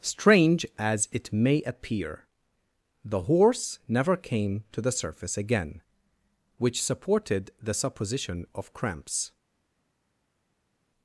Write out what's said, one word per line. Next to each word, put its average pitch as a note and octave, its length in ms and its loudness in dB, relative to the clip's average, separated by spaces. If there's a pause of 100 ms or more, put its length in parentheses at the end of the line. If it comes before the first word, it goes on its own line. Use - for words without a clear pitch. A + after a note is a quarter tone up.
Strange F3 640 4 (140)
as G#2+ 320 0
it - 200 -6
may B2+ 300 2
appear, G2+ 640 -6 (800)
the G#2 160 -2
horse F3 560 2 (100)
never C#3 300 2
came G#2+ 540 -2
to - 100 -6
the B2 100 0
surface - 460 -6
again, G2 440 -2 (760)
which A#2+ 240 0
supported C3 720 -2 (100)
the G#2+ 120 -4
supposition G2+ 720 -6 (100)
of - 180 -10
cramps. - 580 -6 (1700)